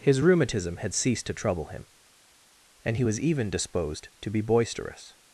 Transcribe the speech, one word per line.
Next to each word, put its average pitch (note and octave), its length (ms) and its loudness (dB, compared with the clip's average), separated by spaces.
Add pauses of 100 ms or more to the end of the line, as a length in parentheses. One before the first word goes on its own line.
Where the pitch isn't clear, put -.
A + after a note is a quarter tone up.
His C3+ 180 4
rheumatism B2 600 2
had F#2+ 180 -6
ceased - 320 0
to G2 60 -4
trouble E2+ 320 -2
him, - 200 -12 (1000)
and A#2 140 0
he B2+ 80 2
was A2 140 2
even C3+ 320 0
disposed E2 600 -4 (140)
to A2 80 -6
be G#2+ 100 0
boisterous. - 720 -2 (200)